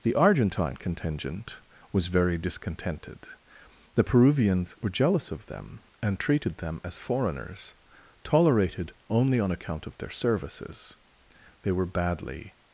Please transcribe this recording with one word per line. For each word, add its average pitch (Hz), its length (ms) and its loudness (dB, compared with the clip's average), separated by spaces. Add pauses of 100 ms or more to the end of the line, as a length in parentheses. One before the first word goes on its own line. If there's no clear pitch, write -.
The - 120 2
Argentine 117 600 4
contingent 82 800 -6 (320)
was 90 160 0
very 90 320 2
discontented; - 880 -6 (680)
the 117 100 2
Peruvians 120 760 4
were 107 80 -2
jealous 151 420 0
of - 140 -8
them 50 380 -14 (180)
and 101 180 -2
treated 143 380 0
them 80 280 -6
as 82 120 -6
foreigners, 95 760 -4 (500)
tolerated 117 680 4 (160)
only 123 320 4
on 95 100 0
account 82 340 -6
of - 120 -12
their - 120 -8
services. - 880 -4 (680)
They 98 100 0
were 92 120 2
badly 87 680 -4 (200)